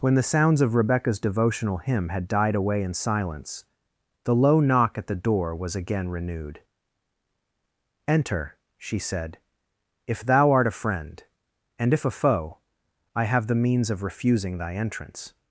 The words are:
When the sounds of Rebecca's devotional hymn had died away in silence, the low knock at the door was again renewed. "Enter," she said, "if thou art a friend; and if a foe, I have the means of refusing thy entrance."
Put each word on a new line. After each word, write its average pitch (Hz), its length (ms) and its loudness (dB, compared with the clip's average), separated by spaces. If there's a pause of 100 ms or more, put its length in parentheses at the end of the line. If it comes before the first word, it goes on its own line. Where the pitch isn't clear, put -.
When 131 140 4
the 127 80 4
sounds 156 380 4
of 117 120 2
Rebecca's 117 460 2
devotional 110 580 0
hymn 95 320 -2
had 90 180 -4
died 107 280 0
away 101 260 0
in 90 140 -4
silence, 98 680 -4 (580)
the 123 100 0
low 139 260 6
knock 131 380 2
at 101 80 -8
the 101 100 -2
door 92 400 0
was 87 200 -6
again 92 340 -4
renewed. 85 520 -6 (1500)
"Enter," 104 500 0 (220)
she - 180 -6
said, 85 400 -6 (720)
"if 113 160 -6
thou 131 260 6
art 131 160 4
a 110 60 2
friend; 82 520 -6 (540)
and 120 160 2
if 156 100 0
a 135 60 0
foe, 92 480 -2 (580)
I 117 100 0
have 117 200 0
the 113 80 -2
means 120 380 2
of 95 100 -4
refusing 98 560 -2
thy 85 160 -6
entrance." - 600 -8 (160)